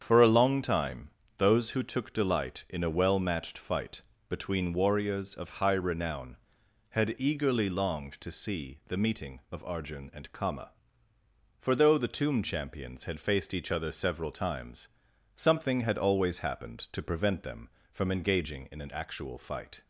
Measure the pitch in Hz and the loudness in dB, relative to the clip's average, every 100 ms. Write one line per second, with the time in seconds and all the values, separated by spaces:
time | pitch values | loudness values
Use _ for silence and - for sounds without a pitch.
0 | - 117 117 113 131 139 135 92 69 62 | 8 8 10 8 6 2 0 0 0 -6
1 | 67 _ _ - 98 113 117 131 123 131 | -14 _ _ 2 4 4 2 -2 -2 -4
2 | 120 - 95 82 65 - - 87 85 82 | -4 -2 2 0 -2 -10 -10 -2 0 2
3 | 92 98 90 85 - - - 82 58 - | 4 4 2 -2 -4 -14 -4 -4 -4 -14
4 | _ _ _ 87 - 95 90 85 98 104 | _ _ _ -8 -2 0 0 2 2 2
5 | 104 98 95 - 87 - 98 95 90 82 | -2 -4 -6 -10 -10 0 2 2 0 -2
6 | 85 73 64 60 _ _ _ _ _ 110 | -4 -6 -10 -18 _ _ _ _ _ -2
7 | 107 107 135 151 143 123 101 90 98 78 | -2 0 -2 0 2 2 2 0 0 -2
8 | 69 - 85 - - 92 67 67 - 92 | -8 -10 -4 -2 -2 -2 -6 -12 -6 0
9 | 110 110 69 65 _ 85 - 85 73 73 | 0 0 -8 -12 _ -10 -6 -6 -6 -10
10 | 67 76 73 - 95 69 - _ _ _ | -10 -14 -14 -4 -4 -4 -10 _ _ _
11 | _ _ _ _ _ _ - 131 151 156 | _ _ _ _ _ _ 0 6 6 6
12 | 120 - 143 131 92 85 69 71 64 69 | 2 0 0 0 0 -4 -6 -8 -10 -10
13 | - 78 - 101 - 92 - 85 80 - | -8 -4 0 0 2 -2 -2 -2 -2 0
14 | 92 80 78 - 92 71 60 60 - _ | -2 0 -6 -2 -4 -4 -6 -10 -12 _
15 | _ _ _ - 160 160 139 127 113 104 | _ _ _ 0 2 2 2 0 0 2
16 | 98 98 92 - 78 64 58 58 - - | 2 4 2 0 -4 -6 -10 -12 -8 -8
17 | - 82 101 92 67 57 55 _ _ - | -4 0 0 0 -6 -12 -16 _ _ -4
18 | 95 95 101 95 76 69 67 76 71 71 | -2 0 2 0 0 -10 -12 -12 -8 -8
19 | 78 - 69 62 - 67 55 - | -8 -8 -8 -10 -8 -8 -8 -16